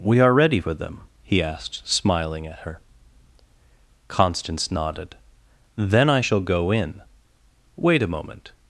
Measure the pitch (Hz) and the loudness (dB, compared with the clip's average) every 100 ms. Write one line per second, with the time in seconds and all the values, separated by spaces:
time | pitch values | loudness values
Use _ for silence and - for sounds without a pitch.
0 | 98 120 127 127 156 113 82 80 - - | 4 4 6 6 4 2 -2 -6 -8 -12
1 | - _ - 95 80 76 - - - - | -20 _ 0 0 0 -6 -12 -12 -6 -2
2 | 101 85 80 80 80 78 - 80 _ _ | 0 0 -2 -8 -10 -12 -12 -14 _ _
3 | _ _ _ _ _ _ _ _ _ _ | _ _ _ _ _ _ _ _ _ _
4 | _ - 92 85 - 80 - 87 78 76 | _ 2 2 2 -8 -8 -4 -4 -4 -6
5 | - - _ _ _ _ _ - 101 107 | -12 -16 _ _ _ _ _ -4 2 4
6 | 147 135 - 104 90 87 87 113 78 92 | 4 2 2 -2 0 0 0 0 -2 -8
7 | - _ _ _ _ _ _ - 170 160 | -20 _ _ _ _ _ _ -2 0 2
8 | 98 80 - 98 - _ | 0 -4 -10 -18 -20 _